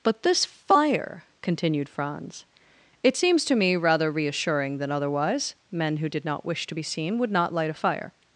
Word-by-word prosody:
"But 225 -1 0
this 360 +1 +5
fire?" 290 - +2 0.2
continued 160 -5 -1
Franz. 145 0 -8 0.6
"It 255 - +5
seems 355 -4 +4
to 275 - +2
me 185 -4 +4
rather 160 -2 +3
reassuring 145 -2 -1
than 140 0 -4
otherwise; 145 - -1 0.2
men 160 -3 -1
who 155 +1 -3
did 155 +1 -5
not 150 -3 -5
wish 170 -2 -3
to - - -8
be 160 - -5
seen 165 +8 -3
would 245 -2 -1
not 175 -3 +2
light 160 -2 -1
a 155 - -10
fire." - - -2
160 Hz, 185 wpm, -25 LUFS, 150-220 Hz, 0.6 s, this